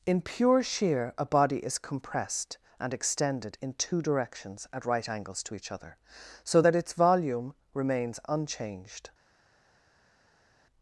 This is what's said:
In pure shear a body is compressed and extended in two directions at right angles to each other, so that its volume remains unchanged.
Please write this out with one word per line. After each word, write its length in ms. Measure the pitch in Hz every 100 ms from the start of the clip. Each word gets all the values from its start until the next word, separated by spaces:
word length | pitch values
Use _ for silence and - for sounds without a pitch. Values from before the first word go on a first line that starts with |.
| -
In 160 | 180
pure 400 | - - 247 254
shear 500 | 247 - 190 135 120 -
a 80 | 143
body 320 | 147 143 135
is 180 | - -
compressed 800 | - 139 - 135 98 - - - _ _
and 120 | 123
extended 680 | 123 - - 143 135 107 -
in 120 | 135
two 280 | 131 - 175
directions 640 | 156 139 117 - 101 101 -
at 120 | 131
right 240 | 123 120 113
angles 340 | 107 95 95
to 120 | -
each 180 | 101 -
other, 240 | 98 82 - _ - - -
so 160 | - 170
that 160 | 170
its 180 | 170 165
volume 640 | - 175 185 151 120 127 - _
remains 480 | 139 135 131 120 113 -
unchanged. 800 | 151 151 - 110 95 95 - - _ _ _ _ _ _ _ _ _ _ _ _ _ _ _ _ _